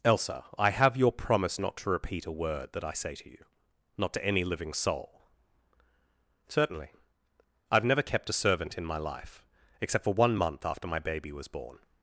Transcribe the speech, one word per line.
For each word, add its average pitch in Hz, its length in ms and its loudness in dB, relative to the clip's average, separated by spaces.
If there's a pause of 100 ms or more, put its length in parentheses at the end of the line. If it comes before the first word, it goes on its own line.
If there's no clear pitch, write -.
Elsa, 98 420 2 (120)
I 101 140 4
have 123 260 4
your 127 140 6
promise - 480 2
not 95 200 -2
to - 120 -4
repeat 90 360 -2
a 85 60 -8
word 78 400 -4
that 82 120 -6
I 78 100 -6
say 73 220 -6
to - 140 -18
you? - 140 -20 (540)
Not 95 160 0
to - 100 -6
any 98 200 2
living 85 280 -4
soul?"" - 500 -4 (1300)
Certainly."" 85 440 -2 (760)
I've 110 140 4
never 135 180 2
kept - 280 -2
a 107 40 -2
servant 82 440 0
in 87 80 -6
my 78 120 -4
life, - 480 -8 (340)
except - 240 -2
for 101 100 0
one 117 220 4
month 85 300 -2
after 82 220 -4
my 82 120 -4
baby 78 340 -6
was 71 160 -10
born." 64 300 -10 (240)